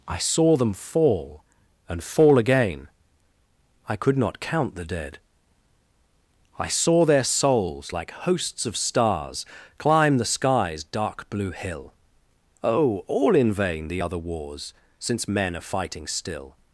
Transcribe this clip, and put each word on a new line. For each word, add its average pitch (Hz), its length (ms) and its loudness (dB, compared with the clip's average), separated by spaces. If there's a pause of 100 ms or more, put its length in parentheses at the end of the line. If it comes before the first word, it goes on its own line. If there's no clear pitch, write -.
I 87 100 -8
saw 160 400 4
them 117 160 0
fall 95 720 0 (440)
and 85 160 -8
fall 151 340 6
again: 110 500 0 (1000)
I 110 80 -2
could 139 220 0
not 113 220 -2
count 135 360 -4
the 87 100 -8
dead. 80 340 -8 (1400)
I 165 100 -4
saw 170 380 4
their 143 180 4
souls 98 680 0
like 85 200 -8
hosts - 540 -4
of 110 100 -6
stars 87 680 0 (320)
Climb 151 400 4
the 113 80 2
sky's 98 580 0
dark - 460 -6
blue 101 220 -4
hill. 85 420 -10 (680)
Oh, 113 440 0
all 240 280 2
in 117 180 4
vain 87 360 -2
the 87 120 -4
other 87 180 -4
wars 80 560 -10 (240)
Since - 300 -4
men 98 280 -2
are 82 60 -8
fighting 82 460 -6
still! 69 480 -10 (180)